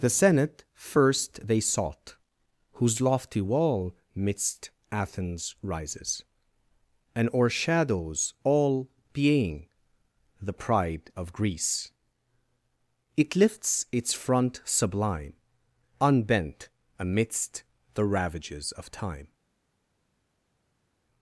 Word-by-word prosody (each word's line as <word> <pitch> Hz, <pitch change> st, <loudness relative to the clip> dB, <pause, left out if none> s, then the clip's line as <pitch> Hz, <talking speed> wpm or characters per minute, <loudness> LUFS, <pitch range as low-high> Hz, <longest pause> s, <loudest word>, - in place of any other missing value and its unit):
The 125 Hz, -, +4 dB
Senate 150 Hz, 0 st, +5 dB
first 135 Hz, -4 st, +2 dB
they 110 Hz, -1 st, +3 dB
sought, 110 Hz, +1 st, -1 dB, 0.6 s
whose 120 Hz, -1 st, +1 dB
lofty 130 Hz, -3 st, +1 dB
wall 105 Hz, -, +1 dB, 0.2 s
Midst 100 Hz, +1 st, -2 dB, 0.2 s
Athens 90 Hz, -5 st, -5 dB
rises, 80 Hz, -6 st, -5 dB, 0.9 s
and 115 Hz, 0 st, +1 dB
o'ershadows 115 Hz, -, +2 dB
all; 135 Hz, -2 st, +3 dB, 0.2 s
being 140 Hz, -, +2 dB, 0.7 s
The 100 Hz, 0 st, -6 dB
pride 85 Hz, -9 st, -1 dB
of 90 Hz, -1 st, -9 dB
Greece, 100 Hz, -6 st, -1 dB, 1.3 s
it 150 Hz, +4 st, +2 dB
lifts 215 Hz, +2 st, +3 dB
its 120 Hz, -1 st, +1 dB
front 125 Hz, -1 st, 0 dB
sublime, 90 Hz, -7 st, 0 dB, 0.7 s
Unbent 115 Hz, -, +2 dB, 0.3 s
amidst 110 Hz, +5 st, -1 dB, 0.3 s
the 105 Hz, -, +2 dB
ravages 85 Hz, -7 st, -3 dB
of -, -, -15 dB
time. 75 Hz, 0 st, -9 dB
110 Hz, 85 wpm, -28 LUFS, 90-135 Hz, 1.3 s, Senate